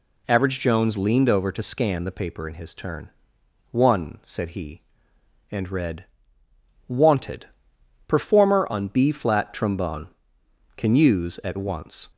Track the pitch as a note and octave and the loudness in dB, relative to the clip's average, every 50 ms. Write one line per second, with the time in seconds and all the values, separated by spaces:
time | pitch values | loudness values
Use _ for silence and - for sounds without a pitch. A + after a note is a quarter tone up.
0 | _ _ _ _ _ - A#2+ A#2 C3 C3+ C3 - - B2+ A#2 A2+ A2+ A2+ G#2+ G#2 | _ _ _ _ _ 2 4 4 4 2 -2 -2 0 2 2 4 2 0 0 0
1 | F#2+ G#2 A2+ C3 C3+ B2+ G#2+ G2 F#2 G2 - - G#2 - - - B2 G#2 F#2 E2+ | 0 2 2 4 4 4 4 2 2 -2 -4 -4 -6 -6 -4 -2 -2 -2 -2 -2
2 | F2 F#2 - - G2+ E2+ - - D#2+ D#2 D#2 E2 F2 E2 - - - F#2 E2 D2+ | -4 -6 -6 -6 -8 -8 -6 -8 -10 -10 -10 -10 -12 -14 -14 -12 -10 -10 -10 -10
3 | D#2 - _ _ _ _ _ _ _ _ _ _ _ _ - A#2 B2+ B2+ A2 F#2 | -12 -16 _ _ _ _ _ _ _ _ _ _ _ _ 0 4 4 4 4 2
4 | D#2+ D2+ - - _ - - - F2 E2+ - G2+ D#2+ D2 D2+ - _ _ _ _ | -2 -8 -12 -18 _ -12 -8 -8 -8 -6 -8 -10 -10 -10 -14 -18 _ _ _ _
5 | _ _ _ _ _ _ _ _ _ _ - G2+ F#2+ F2+ F#2+ F#2 F2 E2+ E2 E2 | _ _ _ _ _ _ _ _ _ _ -8 -8 -6 -6 -6 -6 -6 -6 -8 -10
6 | - _ _ _ _ _ _ _ _ _ _ _ _ _ _ _ _ - B2 B2 | -14 _ _ _ _ _ _ _ _ _ _ _ _ _ _ _ _ -8 0 4
7 | D3+ D#3+ D3 C3+ - - C2+ - - - _ _ _ _ _ _ _ _ _ _ | 4 4 4 2 -2 -8 -12 -12 -14 -20 _ _ _ _ _ _ _ _ _ _
8 | _ - D#3 C#3+ - - G#3 G#3 G3+ G3 G3 G3 - - A2+ G2+ G2+ G2 _ B2+ | _ 0 0 0 2 4 6 6 6 6 4 0 0 0 -2 -4 -4 0 _ 2
9 | C3+ D3 D3 - - A#2 G#2+ G#2 - - - - A#2 G#2 G2 F#2 F#2 E2 D#2 D2+ | 2 2 0 -2 0 0 2 2 0 -4 -6 -2 -2 -2 0 -2 -2 -4 -4 -8
10 | D#2+ - _ _ _ _ _ _ _ _ _ _ _ _ _ - - A2 A2+ C#3 | -10 -14 _ _ _ _ _ _ _ _ _ _ _ _ _ -4 0 2 4 4
11 | D#3+ C#3 G#2 F2+ E2+ F2 - - - G2 F2+ G2 G2 G2+ F2+ D#2 D#2 - - - | 6 4 4 2 -2 -6 -8 -8 -8 -6 -6 -4 -4 -4 -6 -6 -8 -14 -16 -18
12 | - - _ | -18 -18 _